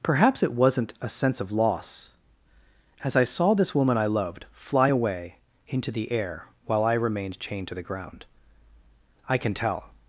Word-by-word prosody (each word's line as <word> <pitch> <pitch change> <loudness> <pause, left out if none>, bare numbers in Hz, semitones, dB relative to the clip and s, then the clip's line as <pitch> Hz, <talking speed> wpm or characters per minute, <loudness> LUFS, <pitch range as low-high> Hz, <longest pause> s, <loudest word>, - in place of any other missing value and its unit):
Perhaps 265 - +4
it - - +2
wasn't 125 -2 +3
a - - -5
sense 130 -2 +1
of 100 0 -6
loss 110 0 -1 0.9
as 135 - -1
I 130 - +7
saw 175 - +3
this 195 -3 +3
woman 130 -4 +3
I 110 - +2
loved 105 -1 -2
fly 135 0 +2
away 100 -10 -1 0.3
into 130 -2 -3
the 110 +1 -5
air 105 -6 -3 0.2
while 110 -1 +1
I 115 +1 +3
remained 105 -5 -2
chained 95 -3 -7
to - - -7
the 90 - -8
ground. 95 +1 -10 1.0
I - - +2
can - - -2
tell. - - -3
115 Hz, 175 wpm, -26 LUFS, 100-130 Hz, 1.0 s, I